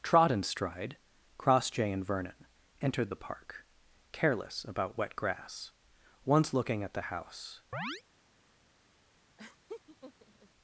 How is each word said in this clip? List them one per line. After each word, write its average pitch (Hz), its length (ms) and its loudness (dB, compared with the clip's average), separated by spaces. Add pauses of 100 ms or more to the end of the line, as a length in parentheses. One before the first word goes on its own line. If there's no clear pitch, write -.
Trot 165 280 8
and 104 140 2
stride, 92 520 -4 (400)
Crossjay 127 540 4
and 95 140 -2
Vernon 92 400 -4 (360)
entered 123 300 0
the 98 60 -4
park, - 500 -12 (460)
careless - 520 0
about 95 340 -4
wet 104 180 -2
grass, - 560 -6 (520)
once 147 300 4
looking 113 300 0
at 98 100 -10
the 98 80 -4
house. - 600 -10 (3000)